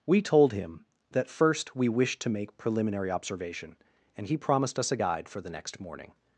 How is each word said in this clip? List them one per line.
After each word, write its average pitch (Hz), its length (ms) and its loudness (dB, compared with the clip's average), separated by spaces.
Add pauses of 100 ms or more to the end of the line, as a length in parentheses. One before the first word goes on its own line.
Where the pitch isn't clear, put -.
"We 196 160 6
told 147 320 6
him 85 320 -8 (260)
that 127 180 -2
first - 460 0
we 127 140 2
wished 123 320 0
to - 80 -2
make 104 280 -4
preliminary 107 540 -2
observation, 87 640 -6 (400)
and 104 120 -8
he 151 100 0
promised 135 420 0
us 127 120 -2
a 131 60 0
guide 87 340 -2
for 101 140 -12
the 85 80 -12
next 80 300 -12
morning. 78 340 -14 (240)